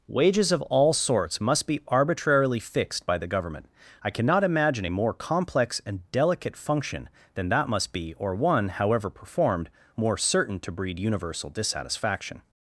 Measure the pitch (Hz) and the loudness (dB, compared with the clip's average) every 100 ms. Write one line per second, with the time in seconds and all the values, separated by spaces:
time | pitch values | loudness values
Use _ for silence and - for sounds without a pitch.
0 | - 113 170 202 180 170 - 135 147 151 | -4 4 4 4 2 0 2 4 4 4
1 | - 113 82 - 107 151 - 147 - 127 | 2 2 0 -2 0 0 0 -4 0 2
2 | 143 165 156 139 135 117 - 139 95 - | 2 0 2 4 4 -2 -2 -2 -2 -4
3 | - 87 87 98 85 76 - _ - - | -2 -2 0 -2 -2 -10 -14 _ -20 -8
4 | 107 104 117 185 190 160 151 123 90 92 | -6 0 2 4 2 2 2 0 -2 0
5 | 113 - - 170 175 135 117 - - 98 | -2 -4 -2 -2 0 0 0 -2 -8 -10
6 | - 123 160 170 110 - - 151 - 73 | -4 0 0 0 -6 -8 -2 -2 -2 -10
7 | 60 _ _ - 90 123 143 104 - 92 | -12 _ _ -6 0 0 0 -2 -2 -6
8 | 82 - 101 95 160 143 98 - 104 113 | -8 -6 -4 0 2 2 0 0 2 2
9 | 98 - - - 147 90 82 _ _ - | -2 -10 -8 0 2 2 -4 _ _ -2
10 | 110 98 - 190 123 95 - 90 92 87 | 0 0 2 0 0 -4 -6 -6 -6 -2
11 | 107 104 85 80 73 76 107 71 - - | -2 -2 -4 -8 -8 -6 -4 -6 -8 -4
12 | 110 98 - - _ _ | -2 -4 -6 -14 _ _